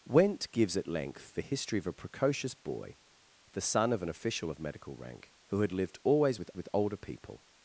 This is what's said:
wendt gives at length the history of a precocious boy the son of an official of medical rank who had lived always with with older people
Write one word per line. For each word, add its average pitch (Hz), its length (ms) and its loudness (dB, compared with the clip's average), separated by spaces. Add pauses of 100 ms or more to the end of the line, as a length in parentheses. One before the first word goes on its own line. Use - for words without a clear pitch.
wendt 185 400 6
gives 101 260 2
at 95 120 0
length 73 480 -6
the 87 80 -2
history - 340 -2
of 90 80 -2
a 87 80 -2
precocious - 600 -2
boy 55 420 -8 (540)
the 98 100 -2
son 117 320 4
of 104 80 0
an 85 80 -2
official 85 400 -4
of 76 100 -8
medical 73 360 -8
rank 60 360 -16 (180)
who 101 120 2
had 101 100 2
lived 92 320 -2
always 139 360 4
with 87 180 -10
with 90 160 -10
older 104 240 2
people - 500 -14 (180)